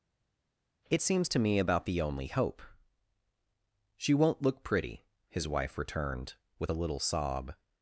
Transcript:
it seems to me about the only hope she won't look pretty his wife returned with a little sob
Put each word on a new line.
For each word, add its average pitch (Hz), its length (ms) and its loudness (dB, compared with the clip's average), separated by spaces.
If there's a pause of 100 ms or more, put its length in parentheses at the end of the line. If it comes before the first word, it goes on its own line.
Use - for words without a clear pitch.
(880)
it 165 120 2
seems 180 300 0
to 135 100 2
me 104 200 4
about 90 260 2
the 87 160 0
only 69 280 -2
hope - 340 -2 (1400)
she - 160 2
won't 156 280 4
look 131 220 0
pretty 64 380 -2 (260)
his 80 180 -4
wife 71 320 -2
returned 71 580 -4 (220)
with 80 140 -4
a 82 80 -2
little 78 220 -2
sob 69 560 -4 (260)